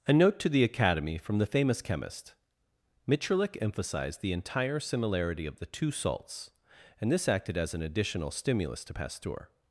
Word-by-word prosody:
A 135 - +7
note 190 +6 +8
to 185 - +2
the 140 -5 +6
Academy 90 - +2
from 105 +5 -2
the 105 - +4
famous 125 +3 +2
chemist - - -6 0.7
Mitscherlich 190 +9 +2
emphasized 90 -10 -3
the 100 - -1
entire 130 +11 -1
similarity 100 - -1
of 75 - -9
the - - -8
two 155 -2 -2
salts, - - -4 0.5
and 110 - +1
this 180 +2 +2
acted 95 -1 +1
as 80 -2 -1
an 85 - -4
additional 80 -2 -2
stimulus - - -1
to - - -12
Pasteur. - - -8
105 Hz, 165 wpm, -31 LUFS, 85-140 Hz, 0.7 s, note